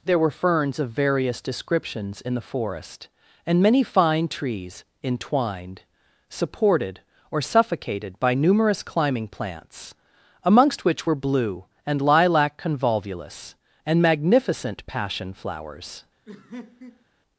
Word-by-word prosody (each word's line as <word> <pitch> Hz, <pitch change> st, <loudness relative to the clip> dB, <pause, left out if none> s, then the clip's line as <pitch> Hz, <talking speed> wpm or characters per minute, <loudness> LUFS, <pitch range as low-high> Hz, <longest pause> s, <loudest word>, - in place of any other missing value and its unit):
There 180 Hz, -1 st, +2 dB
were 160 Hz, -1 st, +3 dB
ferns 155 Hz, -3 st, 0 dB
of 145 Hz, -5 st, -2 dB
various 130 Hz, -1 st, 0 dB
descriptions 115 Hz, -7 st, -5 dB
in 125 Hz, -, -5 dB
the 120 Hz, -2 st, -5 dB
forest, 120 Hz, -5 st, -7 dB, 0.4 s
and 170 Hz, +2 st, +3 dB
many 235 Hz, +7 st, +6 dB
fine 165 Hz, -6 st, +2 dB
trees, 105 Hz, -, -7 dB, 0.2 s
entwined, 115 Hz, -8 st, -4 dB, 0.4 s
supported, 160 Hz, -, -1 dB, 0.3 s
or 155 Hz, -, -2 dB
suffocated 140 Hz, -, 0 dB
by 125 Hz, -1 st, +3 dB
numerous 200 Hz, -, +3 dB
climbing 135 Hz, -9 st, -2 dB
plants, 95 Hz, -3 st, -11 dB, 0.5 s
amongst 250 Hz, +10 st, +5 dB
which 170 Hz, -1 st, 0 dB
were 160 Hz, -2 st, +1 dB
blue 125 Hz, -10 st, -2 dB, 0.2 s
and 145 Hz, -1 st, -2 dB
lilac 150 Hz, 0 st, +4 dB
convolvulus, 115 Hz, -, -4 dB, 0.3 s
and 160 Hz, +2 st, +3 dB
magnificent 170 Hz, -, +2 dB
passion 95 Hz, 0 st, -5 dB
flowers. 80 Hz, -6 st, -11 dB
140 Hz, 110 wpm, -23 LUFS, 110-170 Hz, 0.5 s, many